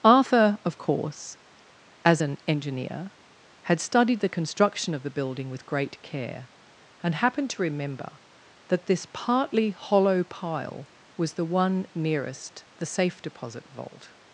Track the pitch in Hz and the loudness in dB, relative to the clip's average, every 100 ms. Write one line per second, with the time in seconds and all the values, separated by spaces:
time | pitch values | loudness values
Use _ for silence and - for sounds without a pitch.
0 | 220 254 254 247 214 202 170 - - 143 | 8 6 6 4 4 2 -4 -4 -2 0
1 | - - - - - - - - - - | -2 -8 -16 -18 -20 -20 -20 -20 -20 0
2 | 170 160 147 139 - 147 143 131 - - | 2 4 2 -2 -2 -2 -2 -6 -6 -8
3 | 190 - - - - - - 170 - 240 | -12 -16 -20 -20 -20 -14 0 0 4 2
4 | 240 226 190 - 160 - 202 - - 147 | 4 2 -2 -2 -4 2 2 2 -6 -4
5 | 135 139 135 131 131 127 - 143 143 - | -4 -4 -4 -6 -8 -10 -4 -2 -2 -6
6 | - 143 120 123 127 - - - - - | -10 -8 -8 -10 -14 -20 -20 -20 -20 -4
7 | 170 160 247 254 269 - 170 147 143 131 | -2 2 0 0 -6 -2 -4 -2 -6 -6
8 | - - - - - - - 180 - 180 | -12 -14 -20 -20 -20 -20 -2 -2 2 -2
9 | - - - 247 269 226 220 185 - 202 | -2 -8 0 0 2 0 0 -4 2 4
10 | 196 185 180 - 170 156 - - 143 - | 6 2 0 -6 -6 -4 -6 -10 -14 -20
11 | - - 160 - 165 180 185 190 190 170 | -16 -4 -2 -2 0 2 2 0 -2 -2
12 | 156 156 127 135 - - - - 165 - | 0 0 -2 -10 -16 -18 -20 -10 -6 0
13 | 185 - 156 - 120 117 - 127 - - | 0 0 -14 -10 -12 -12 -14 -14 -14 -16
14 | - - - | -20 -20 -20